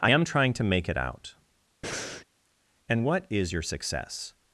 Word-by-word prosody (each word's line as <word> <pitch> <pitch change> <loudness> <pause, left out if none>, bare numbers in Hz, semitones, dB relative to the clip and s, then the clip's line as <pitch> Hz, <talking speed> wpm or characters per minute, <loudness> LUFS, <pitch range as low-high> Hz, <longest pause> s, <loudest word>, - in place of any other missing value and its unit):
"I - - +8
am 150 +4 +8
trying 140 -7 +4
to 120 0 -2
make 90 -4 +2
it - - -1
out." 65 -2 -4 1.5
"And 115 0 +3
what 180 +7 +2
is 95 -4 0
your 85 -3 -2
success?" - - -5
115 Hz, 160 wpm, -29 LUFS, 90-145 Hz, 1.5 s, I